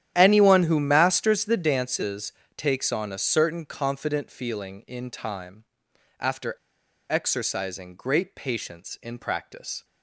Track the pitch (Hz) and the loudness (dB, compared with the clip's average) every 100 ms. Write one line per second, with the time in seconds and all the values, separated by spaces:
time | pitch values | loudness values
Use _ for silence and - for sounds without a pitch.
0 | _ 175 190 208 202 185 165 156 143 147 | _ 4 6 8 8 8 6 2 4 4
1 | 175 - 220 214 - 220 156 131 127 - | 4 2 0 0 0 0 0 0 -2 -4
2 | 104 101 - _ _ - 147 135 - 110 | -4 -6 -10 _ _ -4 -2 0 -2 -4
3 | 107 98 - 156 160 170 156 - 139 139 | -4 -4 0 2 2 -2 -10 -4 -2 -2
4 | 151 147 - - 120 107 95 98 - 123 | -2 -4 -6 -8 -6 -4 -6 -12 -12 -10
5 | 123 - 113 98 90 104 _ _ _ _ | -10 -8 -8 -6 -10 -18 _ _ _ _
6 | _ _ 127 - 120 - _ _ _ _ | _ _ -4 -4 -8 -8 _ _ _ _
7 | _ 160 - 131 113 104 95 92 90 90 | _ -4 -2 -4 -4 -4 -6 -8 -14 -10
8 | 127 147 185 - 135 117 - 85 - - | 0 0 0 -8 -6 -6 -6 -14 -16 -14
9 | 120 120 - 85 _ - - - _ _ | -12 -8 -4 -6 _ -16 -12 -12 _ _